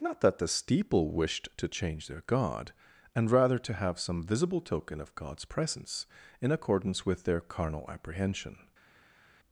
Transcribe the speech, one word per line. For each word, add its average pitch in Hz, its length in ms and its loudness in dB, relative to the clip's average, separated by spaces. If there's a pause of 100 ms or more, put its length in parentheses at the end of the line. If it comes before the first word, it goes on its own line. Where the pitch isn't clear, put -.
Not 320 200 -2
that - 180 4
the 85 80 0
steeple 113 640 2
wished 82 460 0
to - 100 -4
change 78 400 -4
their 76 160 -12
God, 90 500 0 (400)
and 117 160 2
rather 127 300 6
to - 140 -6
have 98 260 -2
some 87 240 -2
visible 147 360 0
token 78 400 -4
of 73 140 -12
God's 76 320 -10
presence, - 640 -6 (340)
in 135 120 2
accordance 98 520 0
with 92 200 0
their 85 160 2
carnal 78 500 -4
apprehension. - 760 -6 (840)